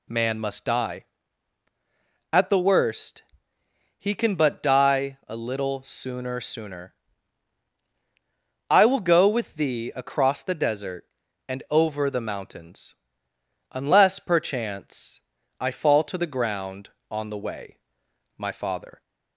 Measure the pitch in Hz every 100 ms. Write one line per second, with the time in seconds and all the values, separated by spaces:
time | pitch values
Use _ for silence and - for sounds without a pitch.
0 | _ 117 113 110 107 - - 120 110 87
1 | _ _ _ _ _ _ _ _ _ _
2 | _ _ _ 170 196 196 180 185 120 -
3 | - - _ _ _ _ _ _ _ _
4 | 196 196 220 170 151 - 143 135 139 135
5 | 139 135 - 117 117 135 135 135 127 -
6 | 131 127 123 123 - - 104 90 90 _
7 | _ _ _ _ _ _ _ _ _ _
8 | _ _ _ _ _ _ _ 160 220 254
9 | 170 170 202 220 - 151 143 120 117 -
10 | - - 135 143 - 165 135 107 98 90
11 | _ _ _ _ - 131 - 151 165 143
12 | 139 127 113 101 98 85 82 - - -
13 | _ _ _ _ _ _ _ 131 147 190
14 | 190 - - 170 - 131 110 98 - -
15 | - - _ _ _ _ 131 - 156 147
16 | 156 180 165 131 113 101 95 95 98 _
17 | _ 110 107 104 101 78 53 _ _ _
18 | _ _ _ - 101 - 101 90 - -
19 | _ _ _